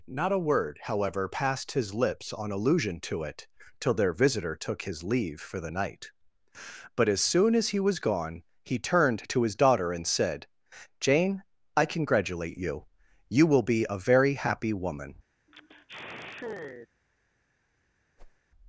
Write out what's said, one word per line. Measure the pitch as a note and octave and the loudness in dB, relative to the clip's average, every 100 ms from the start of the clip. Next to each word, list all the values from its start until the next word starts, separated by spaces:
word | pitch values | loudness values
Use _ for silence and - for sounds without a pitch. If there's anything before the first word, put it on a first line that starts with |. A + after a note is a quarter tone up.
| - | -8
Not | C3 F3+ | -4 0
a | G3 | 0
word, | D#3+ C3 D#2 D2 | 2 2 0 -6
however, | - G#2+ G2 F#2+ F#2+ | -4 0 0 0 -4
passed | - C3+ C3+ - | 0 -2 -2 -2
his | C#3+ G#2+ | -2 -2
lips | G#2 A#2 D#2 - | 0 0 0 -8
on | - G#2+ | -8 -4
allusion | G2+ A2+ E3+ G#2+ E2+ | 0 2 2 0 -4
to | - F2 | -6 -4
it, | D2+ - - _ - - | -4 -8 -20 _ -20 -4
till | - | 0
their | G#2 F#2+ | 2 2
visitor | E2+ C3+ A2+ E2 | 4 2 4 -4
took | D2+ - G2+ | -6 -6 -6
his | - D#2+ | -8 -8
leave | F2 B2 F#2 D2+ | -2 -2 -2 -8
for | - F#2+ | -10 -8
the | D#2+ | -6
night; | F2 F#2 - - _ _ _ _ - - - - | -4 -6 -6 -18 _ _ _ _ -20 -18 -18 -10
but | - A2 | 2 2
as | G2 | 4
soon | - F3 A3 | 2 4 4
as | A3+ - | 4 0
he | G3+ | 0
was | G3 F3+ | 0 0
gone, | - F#2+ D#2+ E2 _ _ | 0 0 -4 -10 _ _
he | - A#2+ | -6 -6
turned | - F3 C#3+ A2 - | 2 4 4 2 -2
to | C3 | 0
his | A#2 | 0
daughter | G2+ C3+ A#2 F2 | 4 4 4 0
and | F2 E2 | -4 -4
said, | - G2 D2+ - _ _ - - _ | 0 0 -2 -12 _ _ -20 -20 _
"Jane, | - D3 F#3 G3 - _ _ - | 2 2 2 -2 -10 _ _ 0
I | D#3 | 0
congratulate | E3 C#3+ A#2 F#2 F2 E2+ E2+ | 0 2 2 2 -4 -6 -4
you. | F2 D2 - _ _ _ _ | -6 -6 -10 _ _ _ _
You | A#2 E3 | 4 6
will | C#3 | 4
be | A2+ A2+ A2 | 4 0 0
a | G2+ | -2
very | F#2+ C3 C#3 | 4 4 4
happy | C#3 B2+ - A2 | 0 -4 -2 -2
woman." | G2+ F2+ D2 C#2+ - _ _ _ - _ - _ - - - - - A#3 G3+ C#3+ A#2+ A#2+ _ _ _ _ _ _ _ _ _ _ _ _ _ - _ _ _ | -2 -4 -6 -10 -16 _ _ _ -20 _ -20 _ -16 -14 -14 -14 -12 -10 -10 -10 -14 -18 _ _ _ _ _ _ _ _ _ _ _ _ _ -20 _ _ _